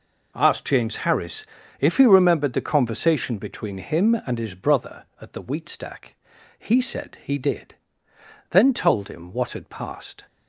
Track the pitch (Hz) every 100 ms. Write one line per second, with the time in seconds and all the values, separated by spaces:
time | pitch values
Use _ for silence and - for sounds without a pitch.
0 | _ _ _ - 147 131 - 131 113 -
1 | - 127 87 - - - - _ 147 -
2 | 262 190 180 165 139 123 - 151 120 110
3 | 165 156 - 107 104 - 104 95 92 156
4 | 214 233 - 120 113 92 139 143 - -
5 | - _ 110 110 90 156 - - - -
6 | - _ _ _ - _ - 254 247 -
7 | - - - 143 139 113 - - _ _
8 | _ _ - - _ 175 262 - 180 113
9 | 101 76 87 107 123 98 90 - 104 -
10 | - - - _